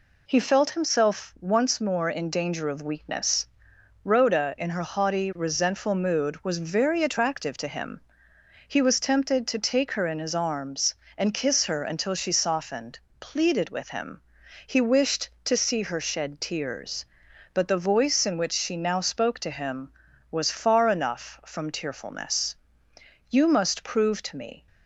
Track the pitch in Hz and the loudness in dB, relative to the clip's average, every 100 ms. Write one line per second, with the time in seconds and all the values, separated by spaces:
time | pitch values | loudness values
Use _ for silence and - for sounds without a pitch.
0 | _ _ - 262 - 269 285 330 311 - | _ _ 2 2 6 4 4 0 0 4
1 | 214 196 - - 180 220 254 - 214 180 | 4 2 -10 -10 0 2 2 0 0 0
2 | 165 165 170 175 175 165 151 143 147 151 | 0 -2 -2 0 0 -2 -2 -4 -6 -8
3 | - - - - - _ - - - - | -6 -4 0 -2 -4 _ -20 -20 -20 -12
4 | 196 226 254 165 143 - 170 170 170 - | 2 4 6 4 0 -2 -4 -4 -4 0
5 | 196 196 190 180 165 156 180 196 214 190 | 2 2 -2 -2 -2 0 0 0 -2 0
6 | 185 160 143 147 190 170 165 202 277 339 | 2 2 0 -4 -4 -4 -2 2 2 2
7 | 311 - 240 285 147 127 147 - - 50 | 0 0 0 -2 -6 -6 -8 -6 -8 -10
8 | _ _ _ _ _ - - 285 262 254 | _ _ _ _ _ -20 0 2 4 2
9 | - 269 269 262 240 220 - 254 269 - | 2 2 4 0 0 -4 0 0 0 -2
10 | 170 156 160 170 170 143 139 139 - - | -2 -2 -2 -2 -2 -2 -6 -4 -4 -4
11 | - - 208 208 262 285 - 151 139 160 | -20 -2 0 2 0 2 0 -2 -2 -4
12 | 196 185 - 175 170 160 - 123 117 - | -2 -4 0 0 2 -2 -2 -10 -10 -18
13 | _ _ - 285 330 262 160 - - 117 | _ _ -8 0 2 2 -2 -6 -8 -10
14 | 78 - _ _ - - - 262 233 262 | -10 -14 _ _ -20 -20 0 2 4 4
15 | 277 - - _ - 240 - 233 190 165 | 4 -2 -6 _ -2 0 0 -2 -2 -4
16 | - 165 147 143 - 170 135 107 - - | -4 -4 -6 -6 -6 -4 -4 -6 -8 -10
17 | - _ - - - 185 180 185 180 208 | -10 _ -20 -20 -4 -2 0 0 4 4
18 | 285 - 214 165 165 - - 175 175 185 | 4 2 0 0 -2 -2 -4 -2 0 0
19 | 185 - 233 233 165 143 139 131 135 _ | -2 0 0 0 -8 -6 -6 -6 -10 _
20 | _ _ _ 160 151 - 226 226 226 185 | _ _ _ -2 -2 0 4 6 6 2
21 | 127 120 - - - - 156 - 151 - | 0 -4 -12 -18 -12 -8 -6 -6 -8 -8
22 | 110 - 50 - - - _ _ _ - | -12 -12 -4 -4 -4 -8 _ _ _ -20
23 | - _ _ 254 320 269 190 - - 220 | -20 _ _ 4 6 4 2 -4 -2 2
24 | 214 208 - 143 113 - _ _ | 2 0 -8 -10 -12 -14 _ _